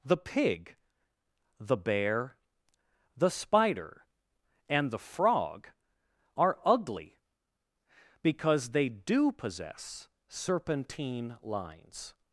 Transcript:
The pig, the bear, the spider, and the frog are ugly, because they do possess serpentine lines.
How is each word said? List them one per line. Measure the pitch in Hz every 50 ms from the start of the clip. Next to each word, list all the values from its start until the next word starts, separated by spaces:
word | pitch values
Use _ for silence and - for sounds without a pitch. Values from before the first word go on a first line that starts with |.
| _
The | 131 180
pig, | 175 - - - 269 294 131 92 82 85 - - _ _ _ _ _ _ _ _ _ _ _ _ _ _ _ _ _
the | 107 101 131
bear, | 101 87 113 104 101 101 104 107 117 123 131 - _ _ _ _ _ _ _ _ _ _ _ _ _ _ _ _
the | 120 160 185
spider, | - - - - - 214 220 220 143 95 80 80 - - _ _ _ _ _ _ _ _ _ _ _ _ _
and | - 147 143 143 131
the | 110
frog | 107 - - - - 180 220 240 117 87 76 82 98 - - _ _ _ _ _ _ _ _ _ _ _ _ _
are | - 165 185 - - -
ugly, | 185 233 247 202 131 104 87 76 - _ _ _ _ _ _ _ _ _ _ _ _ _ _ _ _ _ - - _ _ _ -
because | 165 151 - - 160 151 147 123 120
they | 117 147 143 127
do | 113 101 - - 220 277 294 285
possess | - - - 107 87 87 85 76 - - - - - - - _ _ _ _ _
serpentine | - - - - 185 170 - - 156 139 131 - - - 143 131 123 120 120 117 120 - -
lines. | 110 107 101 92 82 78 82 - 78 - - - - _ _ _ _